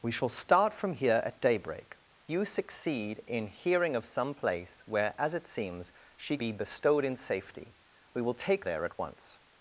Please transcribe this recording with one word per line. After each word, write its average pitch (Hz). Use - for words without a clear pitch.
"We 117
shall 120
start 202
from 190
here 117
at -
daybreak. 98
You 175
succeed 110
in 113
hearing 175
of 113
some 135
place 90
where, 107
as 156
it 160
seems, 90
she -
be 117
bestowed 139
in 131
safety, -
we 123
will 120
take 196
there 82
at -
once. -